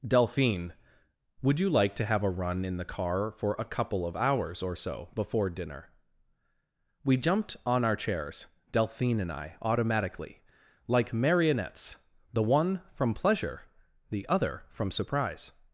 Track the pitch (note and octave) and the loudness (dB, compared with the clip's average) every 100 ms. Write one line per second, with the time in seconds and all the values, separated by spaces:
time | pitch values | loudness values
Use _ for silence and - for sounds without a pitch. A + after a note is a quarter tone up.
0 | A#2 B2 A#2 - C3 F#2 F2 - _ _ | 6 6 6 4 2 2 -6 -10 _ _
1 | _ _ _ - B2+ D3 F#3+ C3 F#3+ - | _ _ _ -2 2 2 2 4 2 0
2 | G#2+ G#2+ G2+ F2+ F2+ F2+ F#2 F2+ F2 - | 0 2 0 0 -2 -2 -2 -4 -6 -4
3 | F2+ F#2 G#2+ - G#2 - A2 - A2+ G2 | -2 0 -2 -2 -2 -2 -4 -4 -2 -2
4 | E2+ F2 B2+ C3+ E2 E2+ F#2 F2 - A#1+ | -2 0 0 0 -2 -4 -4 -4 -6 -6
5 | - - G#2 A2+ F#2+ F2 E2 C#2 - _ | -6 -4 -2 0 0 -2 -8 -10 -16 _
6 | _ _ _ _ _ _ _ _ _ _ | _ _ _ _ _ _ _ _ _ _
7 | C3+ C3 D#3 G3+ G#3+ - - B2 A#2 G#2 | 2 2 4 0 -2 -6 0 2 2 0
8 | - F2 D2 - - _ _ A#2 A2 - | -2 -2 -4 -10 -12 _ _ 0 0 0
9 | B2+ A2+ F2+ C#2+ D2+ - A2+ A#2 A2+ A2 | 0 0 -2 -6 -10 -6 -2 0 2 0
10 | F#2+ - D2+ - _ _ _ _ - B2 | -2 -6 -12 -14 _ _ _ _ 0 0
11 | A#2 A2+ C3+ F3 D#3+ C3 F2 - - - | 2 0 2 4 4 2 -2 -10 -14 -16
12 | _ _ _ A2+ A2 C#3+ F3 F#3+ - - | _ _ _ 0 4 4 2 -2 -8 -2
13 | B2 G#2+ G3 G#3+ D#2+ - - _ _ _ | -2 2 0 0 -2 -8 -18 _ _ _
14 | _ G#2 - F#2 D#2+ C2+ - - G2 - | _ -6 0 0 0 -4 -16 -4 -4 -2
15 | G2 C#3+ A#2+ - - _ _ | -2 -2 -2 -6 -10 _ _